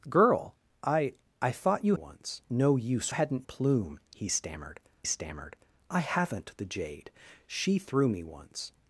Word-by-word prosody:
"Girl, - - +6 0.3
I 145 -3 +2 0.3
I 125 - +3
thought 190 - +1
you 205 -1 +6
once 190 - -5
no 135 +3 +5
use 120 -2 0
hadn't 135 -5 0
Plume," 130 - 0 0.2
he - - -6
stammered - - -2 0.3
stammered. - - -4 0.3
"I 180 - +2
haven't 175 +2 -2
the 100 - -6
jade! 75 -6 -8 0.4
She 195 0 +1
threw 135 -7 +3
me 95 -6 -2
once. 80 -3 -10
135 Hz, 140 wpm, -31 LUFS, 110-160 Hz, 0.4 s, Girl